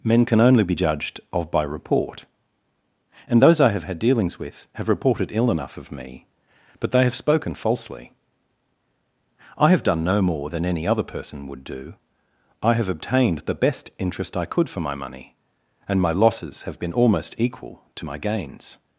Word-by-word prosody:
Men 115 +1 +4
can 115 -2 +4
only 120 -2 +7
be 90 -2 -1
judged 75 -2 -2
of 85 -1 -3
by 80 -3 +2
report; 75 0 -3 1.0
and 120 +1 +4
those 165 +3 +8
I 135 -5 +6
have 100 -4 -4
had 95 -3 -7
dealings 115 -6 +1
with - - -12
have - - -7
reported - - 0
ill 115 +2 +2
enough 75 -9 -4
of - - -14
me. 65 -2 -13 0.5
But - - -4
they 130 0 +6
have 125 -1 +1
spoken 150 +1 0
falsely. - - -4 1.4
I - - +5
have - - +4
done 80 0 +1
no 100 +3 +2
more 75 -5 -2
than 85 0 -3
any 85 -2 -2
other - - +2
person 70 -2 -10
would 65 -1 -13
do. 65 0 -11 0.7
I 115 +2 +4
have 115 -4 -1
obtained 95 - 0
the - - -5
best - - 0
interest 95 +1 -4
I 90 - -1
could 165 - -1
for - - -8
my 70 -4 -4
money; 65 -2 -12 0.5
and 95 -1 +2
my 85 -2 +2
losses 110 +4 +1
have - - -9
been 85 -1 -6
almost 120 -3 +2
equal 125 +2 -4
to - - -8
my 75 -2 -7
gains. 95 -2 -6
90 Hz, 185 wpm, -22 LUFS, 75-115 Hz, 1.4 s, those